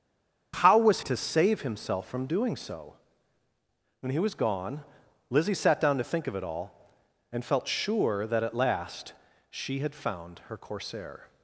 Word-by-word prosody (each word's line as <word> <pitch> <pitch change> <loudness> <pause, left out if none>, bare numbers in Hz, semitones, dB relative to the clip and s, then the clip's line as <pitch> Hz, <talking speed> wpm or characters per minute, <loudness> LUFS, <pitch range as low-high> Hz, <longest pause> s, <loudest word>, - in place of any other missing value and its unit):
How 220 - +9
was 220 -3 +5
to 130 -3 -2
save 195 - +3
himself 105 -6 -4
from 130 +1 -5
doing 205 - 0
so? - - -11 1.0
When 130 - -6
he 140 - -1
was 200 +3 0
gone, 110 +8 -3 0.4
Lizzie 155 +10 +2
sat - - +3
down 145 -3 +4
to 120 - -1
think 165 -1 -3
of 125 - -4
it 95 - -4
all, 90 +2 -9 0.4
and 120 0 -5
felt 130 +1 0
sure 110 - 0
that 115 0 0
at 115 0 -3
last 130 +2 -2 0.4
she 135 0 -5
had 150 0 -3
found 85 - -7
her - - -9
Corsair. - - -10
130 Hz, 165 wpm, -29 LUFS, 110-160 Hz, 1.0 s, How